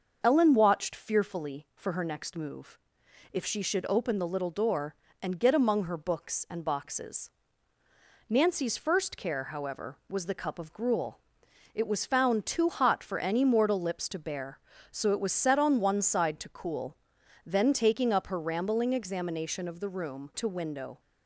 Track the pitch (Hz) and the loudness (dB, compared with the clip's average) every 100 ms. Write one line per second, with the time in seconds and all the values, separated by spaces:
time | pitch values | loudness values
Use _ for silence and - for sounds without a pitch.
0 | _ _ 233 302 339 247 214 208 - - | _ _ 4 6 8 8 6 6 -2 -10
1 | - 214 202 180 147 139 - _ 196 170 | 0 2 2 -4 -6 -10 -14 _ -4 -2
2 | 165 151 - 165 147 135 135 - _ _ | -2 -4 -8 -8 -8 -8 -14 -20 _ _
3 | _ - - 185 - 214 190 190 - 202 | _ -20 -8 -6 -4 -4 -2 -4 0 0
4 | 240 208 170 185 180 170 226 165 147 _ | 0 -2 -2 -2 -4 -2 0 0 -4 _
5 | _ _ 185 180 240 294 233 208 170 170 | _ _ -6 2 4 6 4 2 -2 -4
6 | 180 165 - - - 170 160 143 - - | -2 -4 -4 -10 -8 -6 -4 -4 -6 -12
7 | - - - _ _ _ _ _ _ _ | -10 -12 -14 _ _ _ _ _ _ _
8 | _ _ _ 226 339 - 247 - - 370 | _ _ _ 2 2 0 -4 -4 0 0
9 | - - 185 139 135 147 139 - 117 - | 0 -8 -6 -4 -6 -6 -6 -6 -10 -14
10 | _ 190 170 185 170 160 160 - 240 214 | _ -6 -4 -4 -6 -6 -12 -4 0 0
11 | 120 - _ _ _ _ - - 220 208 | -2 -8 _ _ _ _ -10 -4 -2 -2
12 | - 262 262 220 - - 339 - 254 - | 0 2 2 2 0 0 0 2 2 2
13 | - - 185 226 269 226 214 196 170 170 | -4 -4 0 2 4 4 4 2 -2 -4
14 | - 160 156 143 135 - _ - - - | -8 -8 -6 -6 -8 -12 _ -20 -18 -2
15 | 208 202 190 - 262 277 294 262 196 202 | 0 0 -2 0 2 4 4 4 2 0
16 | 202 196 165 156 156 - 175 143 120 - | 0 0 0 -2 -14 -8 -6 -4 -6 -10
17 | _ _ _ - - 190 240 269 220 214 | _ _ _ -20 -2 2 4 4 4 4
18 | 247 196 - 185 160 165 190 226 247 254 | 2 2 0 -4 -2 -2 0 0 0 -2
19 | 190 185 175 160 160 - 175 170 202 185 | -4 -4 -4 -4 -4 -6 -6 -6 -6 -4
20 | 160 131 143 - 226 180 160 143 127 131 | -6 -8 -10 -6 -6 -4 -6 -6 -8 -12
21 | _ _ | _ _